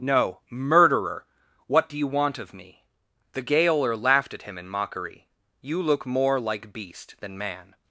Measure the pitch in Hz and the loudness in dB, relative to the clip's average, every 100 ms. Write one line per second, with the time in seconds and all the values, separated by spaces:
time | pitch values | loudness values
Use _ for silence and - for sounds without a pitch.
0 | 131 135 104 92 _ 123 139 165 170 127 | 2 2 2 -4 _ -8 4 6 6 4
1 | 90 85 _ _ _ _ _ 147 156 147 | -2 -8 _ _ _ _ _ 2 2 -4
2 | 139 143 143 139 98 95 92 - _ _ | 0 0 0 -2 -12 -14 -20 -20 _ _
3 | _ _ _ 175 123 147 170 156 127 110 | _ _ _ -10 0 2 4 2 0 0
4 | 123 135 - 104 - 92 90 98 101 95 | 4 2 2 -12 -12 -12 -8 -6 -4 -6
5 | 90 - _ _ _ _ 135 170 165 147 | -10 -12 _ _ _ _ -6 -4 0 -2
6 | 127 127 135 135 113 107 107 110 92 - | 0 0 2 0 -2 -4 -6 -12 -12 -14
7 | - - 101 95 101 92 92 90 _ | -20 -14 -12 -8 -8 -8 -16 _ _